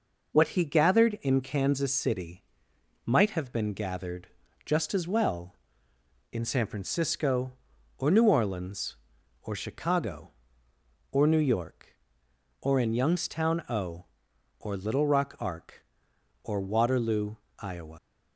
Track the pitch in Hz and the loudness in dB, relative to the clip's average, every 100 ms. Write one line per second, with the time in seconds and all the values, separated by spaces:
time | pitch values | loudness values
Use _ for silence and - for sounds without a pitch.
0 | _ _ _ 151 160 190 151 156 165 202 | _ _ _ 2 4 0 2 4 4 4
1 | 226 208 135 131 127 143 139 139 135 - | 4 2 0 0 0 0 0 0 -2 -2
2 | 143 101 85 87 _ _ _ _ _ _ | -2 -2 -6 -12 _ _ _ _ _ _
3 | - 131 208 - 127 117 107 101 98 92 | 0 2 2 0 -4 -4 -4 -4 -4 -4
4 | 90 90 - _ _ _ - 156 - 196 | -6 -8 -12 _ _ _ -2 -2 0 -4
5 | 165 214 165 87 87 _ _ _ _ _ | -2 0 0 -2 -10 _ _ _ _ _
6 | _ _ _ 117 117 131 107 104 98 - | _ _ _ -6 -2 -2 -2 -6 -6 -4
7 | 160 - 143 127 131 - _ _ _ _ | -4 -2 0 0 -2 -12 _ _ _ _
8 | 139 202 233 143 104 92 92 101 - - | 2 6 6 4 2 -2 -6 -8 -10 -10
9 | _ _ _ _ - 107 - - 165 180 | _ _ _ _ -8 -6 -6 -6 -2 0
10 | 120 78 78 _ _ _ _ _ _ _ | -2 -8 -14 _ _ _ _ _ _ _
11 | _ 135 151 156 147 98 82 _ - _ | _ 2 4 4 4 0 -2 _ -20 _
12 | _ _ _ _ _ _ 139 135 117 117 | _ _ _ _ _ _ 0 2 2 2
13 | 135 175 - - 160 165 - 117 92 85 | 2 0 -2 -4 -2 -2 -2 -4 -4 -8
14 | - _ _ _ _ _ 104 98 101 127 | -16 _ _ _ _ _ -6 -4 -2 0
15 | 147 143 139 - 107 82 - - _ _ | 2 0 0 -6 -6 -6 -14 -20 _ _
16 | _ _ _ _ - 104 95 110 120 127 | _ _ _ _ -6 -4 0 0 2 2
17 | 113 107 104 107 _ - 101 87 80 80 | 2 0 -2 -8 _ -12 -8 -8 -10 -16
18 | _ _ _ | _ _ _